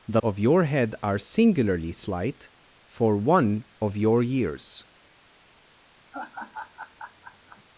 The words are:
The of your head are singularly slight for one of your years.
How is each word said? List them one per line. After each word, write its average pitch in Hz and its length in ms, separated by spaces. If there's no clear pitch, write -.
The 110 140
of 107 220
your 147 260
head 131 380
are 104 160
singularly 104 720
slight 95 580
for 110 300
one 113 480
of 104 160
your 110 260
years. 120 640